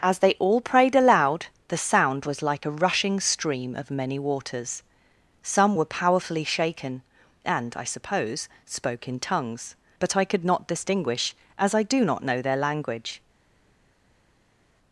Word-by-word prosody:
As 185 0 +3
they 190 +1 +5
all 210 +6 +3
prayed 255 +2 +5
aloud 190 - +6 0.2
the 170 - -3
sound 135 -2 +3
was 145 -1 -5
like 145 -1 -2
a 150 - -3
rushing 185 +5 +2
stream 125 -9 0
of 140 - -9
many 135 0 -4
waters. 135 -3 -5 0.6
Some 200 +1 +3
were 155 -1 -2
powerfully 175 -3 +1
shaken 145 -5 -2 0.4
and, 130 -10 -2
I - - -7
suppose, - - -4 0.2
spoke 120 +2 -6
in 125 0 -6
tongues, 115 -1 -4 0.2
but 180 +2 -1
I 195 - +4
could 190 -2 -2
not 180 -1 +1
distinguish 170 - -1 0.2
as 200 +2 +1
I 215 - +4
do 255 +4 +2
not 195 - -1
know 125 -1 -1
their 135 0 0
language. 145 -5 -4
155 Hz, 150 wpm, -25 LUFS, 135-190 Hz, 0.6 s, aloud